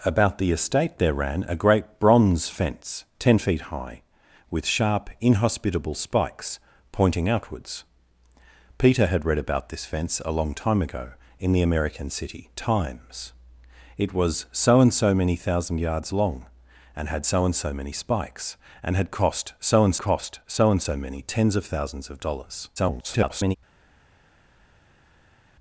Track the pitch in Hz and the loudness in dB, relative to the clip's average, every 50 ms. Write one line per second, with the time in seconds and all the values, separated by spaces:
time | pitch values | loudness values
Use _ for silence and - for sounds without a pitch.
0 | - 98 82 110 107 95 - - 95 90 82 - - - - 135 165 156 - - | 0 0 2 4 2 2 2 0 0 0 2 0 -2 0 0 0 0 0 0 0
1 | 95 80 71 71 71 69 71 87 - - 87 80 95 104 107 107 - - _ _ | 0 2 2 0 -2 -2 -2 -4 -4 -4 -6 2 4 4 4 4 2 -6 _ _
2 | 104 104 117 120 113 98 87 82 - - - - 95 73 62 - - - - - | 6 8 8 8 8 6 4 2 -2 -6 -4 -4 -4 -4 -4 -8 -14 -14 -14 -14
3 | - _ _ _ - 127 113 101 - 104 87 76 - - - 69 64 62 57 - | -16 _ _ _ 4 4 4 6 4 0 -2 -2 -4 -8 -10 -10 -10 -10 -14 -18
4 | _ _ _ _ _ _ _ _ _ _ 85 80 - - - - 113 107 104 101 | _ _ _ _ _ _ _ _ _ _ -6 -4 -4 -2 -2 0 0 0 0 -2
5 | - - - _ 113 123 120 98 117 110 - - - 104 87 85 78 78 73 - | -4 -8 -12 _ 2 2 4 4 2 0 -2 -2 -4 -2 -2 -2 -4 -4 -8 -8
6 | - - - 113 85 - - - - - - - _ _ _ _ _ _ - - | -8 -2 0 0 0 0 -6 -12 -14 -14 -14 -14 _ _ _ _ _ _ 0 2
7 | 95 92 82 90 82 95 117 104 - - 67 62 - - - - - _ _ _ | 2 2 2 0 0 0 -2 -2 -4 -8 -14 -14 -12 -14 -14 -16 -16 _ _ _
8 | _ _ _ _ _ _ _ _ - - _ _ _ _ - _ - 127 131 127 | _ _ _ _ _ _ _ _ -20 -20 _ _ _ _ -4 _ 4 4 6 6
9 | 107 80 92 85 76 80 78 73 67 - 71 69 - - 80 76 - - - 78 | 2 2 2 0 0 0 0 0 0 -2 -4 -4 -4 -8 -12 -12 -10 -6 -6 -4
10 | 82 87 - - - 82 80 80 78 76 71 - - 110 110 101 82 69 - 64 | -4 -4 -6 -6 -4 -4 -2 -2 -2 -4 -6 -4 -2 0 0 0 0 -2 -4 -10
11 | 62 64 - - - - _ _ 95 90 92 90 87 85 82 80 76 76 - - | -12 -12 -16 -20 -20 -20 _ _ 0 2 2 4 4 2 2 0 0 -2 -4 -8
12 | 71 69 - - - 73 - - - _ _ - - - 113 104 82 67 62 60 | -10 -10 -8 -8 -10 -10 -12 -16 -18 _ _ -8 -4 -2 -2 0 -2 -4 -8 -12
13 | - - - - - - - - - - - - - - - - - - - - | -20 -18 -16 -16 -16 -16 -18 -20 -20 -20 -20 -20 -20 -20 -20 -20 -20 -18 -4 -4
14 | 101 98 92 92 90 85 80 - - - - - - 123 120 131 131 120 - - | -4 -2 0 0 0 2 0 -2 -8 -10 -6 0 4 6 6 8 6 6 4 2
15 | 113 104 95 95 90 90 87 85 - 98 87 87 85 - 85 80 85 82 80 80 | 2 2 2 4 2 0 0 -2 -2 -2 -2 -2 -2 -2 -4 -2 -2 -2 -4 -4
16 | 78 - 95 98 104 95 69 64 62 - _ _ _ _ - - - - - 71 | -6 -4 -2 -2 -2 -2 -4 -8 -14 -20 _ _ _ _ -20 -20 -20 -16 -10 -8
17 | 76 73 76 76 - - - 92 90 90 85 - - 76 71 69 67 71 71 - | -6 -6 -6 -6 -4 -2 0 2 2 2 0 -2 -4 -4 -6 -6 -8 -8 -10 -12
18 | - - 120 104 71 - - - - - - _ _ - - - - - 92 95 | -4 -4 -2 -2 -2 -8 -12 -14 -14 -14 -14 _ _ -20 -20 -10 -4 -2 0 0
19 | 92 - - - 98 80 - - - - - _ - - - 110 107 98 90 - | -2 -2 -2 0 0 0 0 -2 -10 -10 -14 _ -2 2 4 6 6 4 2 0
20 | - 98 87 78 - - - - _ - - - 113 110 101 87 - - 73 69 | 0 0 -2 -2 -2 -14 -16 -18 _ -10 0 2 4 4 4 2 0 -2 -6 -6
21 | 67 67 69 69 67 - - 113 110 110 98 104 - - - 76 73 67 - 69 | -6 -8 -10 -12 -12 -6 0 2 2 2 2 0 -4 -4 -4 -4 -4 -6 -8 -12
22 | 69 - 73 67 - 82 71 65 65 - - - - - _ - 98 90 71 64 | -12 -12 -14 -8 -6 -6 -6 -6 -10 -14 -16 -16 -16 -14 _ -2 -2 -2 -2 -4
23 | - - - 117 90 - - - 101 95 95 _ _ _ _ _ _ _ _ _ | -10 -4 -2 0 0 0 -2 -2 -2 -2 -2 _ _ _ _ _ _ _ _ _
24 | _ _ _ _ _ _ _ _ _ _ _ _ _ _ _ _ _ _ _ _ | _ _ _ _ _ _ _ _ _ _ _ _ _ _ _ _ _ _ _ _
25 | _ _ _ _ _ _ _ _ _ _ _ _ | _ _ _ _ _ _ _ _ _ _ _ _